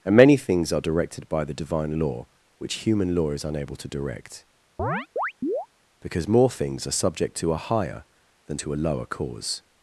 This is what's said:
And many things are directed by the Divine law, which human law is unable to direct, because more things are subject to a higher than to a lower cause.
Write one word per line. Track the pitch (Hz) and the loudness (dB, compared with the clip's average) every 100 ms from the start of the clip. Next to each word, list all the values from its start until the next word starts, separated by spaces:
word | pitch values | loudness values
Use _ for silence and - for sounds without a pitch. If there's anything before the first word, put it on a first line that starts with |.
And | 95 | 6
many | 107 135 | 10 10
things | 139 - 90 80 | 8 4 0 2
are | 80 | 0
directed | 80 80 80 - - | 0 0 -2 -6 -4
by | 78 | -4
the | 73 | -4
Divine | 73 78 82 78 78 | -6 -4 -2 -2 0
law, | 78 60 60 _ _ _ | -2 -2 -12 _ _ _
which | - - | -10 -4
human | 113 107 90 | 0 0 2
law | 87 78 | 0 0
is | 73 | -2
unable | 78 76 71 | -4 -6 -6
to | - - | -10 -8
direct, | 71 69 57 - - _ _ _ - 523 - - - 1077 - 285 508 831 _ _ _ | -6 -6 -8 -14 -20 _ _ _ -8 -4 -6 -6 -6 -6 -4 -4 -4 -6 _ _ _
because | - 92 80 | -6 -4 2
more | 117 127 | 4 4
things | - 71 67 69 | 2 -6 -4 -6
are | - | -2
subject | 92 80 85 - | -2 -2 -6 -2
to | 82 | -2
a | |
higher | 78 - 113 78 53 - _ _ _ - | -2 -2 -2 -2 -8 -18 _ _ _ -10
than | 71 | -8
to | 78 | -4
a | 73 | -2
lower | 80 67 60 | -2 -2 -6
cause. | - 67 55 - - _ _ | -8 -8 -6 -8 -10 _ _